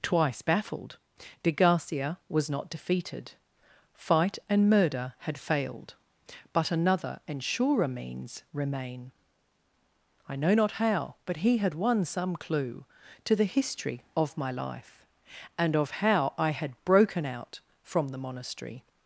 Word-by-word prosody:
Twice 160 Hz, -8 st, +1 dB
baffled, 175 Hz, +6 st, -2 dB, 0.5 s
de 170 Hz, -, +4 dB
Garcia 165 Hz, -2 st, +2 dB
was 155 Hz, -1 st, 0 dB
not 140 Hz, -, -4 dB
defeated. 175 Hz, +2 st, -4 dB, 0.6 s
Fight 170 Hz, +4 st, +2 dB
and 205 Hz, 0 st, +5 dB
murder 140 Hz, -12 st, +3 dB
had 155 Hz, -2 st, -6 dB
failed, 145 Hz, -2 st, -3 dB, 0.6 s
but 165 Hz, +1 st, +2 dB
another 180 Hz, +2 st, +1 dB
and 140 Hz, -4 st, -6 dB
surer 260 Hz, -, +2 dB
means 65 Hz, -, -9 dB
remain. 130 Hz, -3 st, -5 dB, 1.2 s
I 135 Hz, -, -7 dB
know 160 Hz, +8 st, +3 dB
not 215 Hz, -1 st, +4 dB
how, 220 Hz, -5 st, 0 dB
but 180 Hz, -3 st, -4 dB
he 235 Hz, +7 st, +4 dB
had 190 Hz, -6 st, 0 dB
won 210 Hz, +2 st, +1 dB
some 180 Hz, +2 st, -3 dB
clue 140 Hz, -6 st, -4 dB, 0.4 s
to 220 Hz, -, +4 dB
the 215 Hz, -, +4 dB
history 245 Hz, -, -2 dB
of 160 Hz, -3 st, 0 dB
my 130 Hz, -, -3 dB
life, 65 Hz, -, -9 dB, 0.5 s
and 165 Hz, -2 st, +2 dB
of 150 Hz, -2 st, +1 dB
how 205 Hz, -9 st, +2 dB
I 160 Hz, -1 st, +2 dB
had 140 Hz, -2 st, -5 dB
broken 190 Hz, -3 st, +6 dB
out 125 Hz, -3 st, -8 dB, 0.2 s
from 160 Hz, -6 st, -1 dB
the 130 Hz, 0 st, -9 dB
monastery. 130 Hz, -1 st, -9 dB
160 Hz, 140 wpm, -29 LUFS, 135-185 Hz, 1.2 s, broken